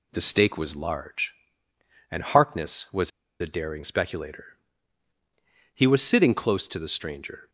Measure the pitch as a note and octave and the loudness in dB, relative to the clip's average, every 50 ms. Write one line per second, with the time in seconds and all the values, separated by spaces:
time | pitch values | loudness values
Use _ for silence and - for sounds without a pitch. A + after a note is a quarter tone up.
0 | _ _ - - - - - - G#2 G#2 - - D#2 D2+ D2+ D2 D#2 E2+ D#2+ C#2 | _ _ -4 -2 -2 2 4 4 4 4 2 -4 -6 -6 -6 -6 -6 -6 -6 -6
1 | C2+ - _ - - - _ _ _ _ _ _ _ _ _ _ _ _ _ _ | -8 -12 _ -8 -8 -8 _ _ _ _ _ _ _ _ _ _ _ _ _ _
2 | _ _ E2+ E2 E2 - - C#3+ D3 - - E2+ D#2 D2+ - - - _ - F#2+ | _ _ -10 -8 -8 4 4 4 4 4 -2 -8 -8 -6 -6 -8 -8 _ -2 -2
3 | F2 - _ _ _ _ _ _ F2 D#2+ - F2 D#2+ D#2 D#2 D2+ D2 - _ G2 | -2 -2 _ _ _ _ _ _ -8 -6 -6 -6 -6 -6 -8 -10 -10 -4 _ -2
4 | F2+ - - E2 D2 D2 D2+ - - - _ _ _ _ _ _ _ _ _ _ | -2 -2 -6 -10 -10 -10 -12 -18 -20 -20 _ _ _ _ _ _ _ _ _ _
5 | _ _ _ _ _ _ _ _ _ _ _ _ _ _ _ - C3 C3 C#3 C3+ | _ _ _ _ _ _ _ _ _ _ _ _ _ _ _ 2 4 6 6 4
6 | - - - A#3+ F#3 C3 G#2+ - - A#2 G2+ F#2+ - - - F2 D#2+ D#2 - - | 4 4 4 6 6 4 4 2 2 0 0 0 -2 -6 -8 -8 -4 -4 -4 -4
7 | - D#2+ D2 C#2 - - - - - _ | -4 -6 -10 -10 -14 -16 -18 -18 -20 _